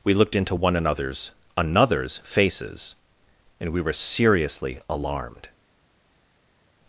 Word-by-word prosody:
We 100 - +3
looked 105 +1 +3
into 95 -2 0
one 90 0 +1
another's 75 -5 -3 0.3
another's 80 -6 +2
faces, 100 -3 -1 0.6
and 85 -2 -7
we 90 - -2
were 80 -2 -3
seriously 80 - +3
alarmed. 70 -4 -7
85 Hz, 105 wpm, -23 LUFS, 70-95 Hz, 0.6 s, We